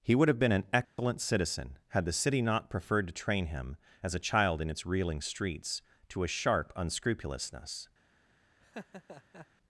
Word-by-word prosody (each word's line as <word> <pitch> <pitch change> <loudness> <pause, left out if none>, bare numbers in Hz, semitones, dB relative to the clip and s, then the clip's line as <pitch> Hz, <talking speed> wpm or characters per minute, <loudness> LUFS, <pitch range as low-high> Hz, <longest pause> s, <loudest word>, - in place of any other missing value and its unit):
He 115 - +5
would 160 +5 +7
have 150 -6 +5
been 125 -3 +6
an 95 -1 +3
excellent 125 0 +1
citizen 65 +2 0
had 95 - +1
the 85 - -1
city 130 - +3
not 110 -1 +1
preferred 95 0 0
to 85 - -10
train 95 -1 -1
him, 65 -2 -8 0.3
as - - -3
a - - -2
child 80 -1 +3
in 80 0 -2
its 80 +2 -6
reeling 90 -4 -1
streets, - - -3 0.3
to - - -4
a - - 0
sharp - - +1
unscrupulousness. 85 - -4
95 Hz, 160 wpm, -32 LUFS, 80-115 Hz, 0.3 s, would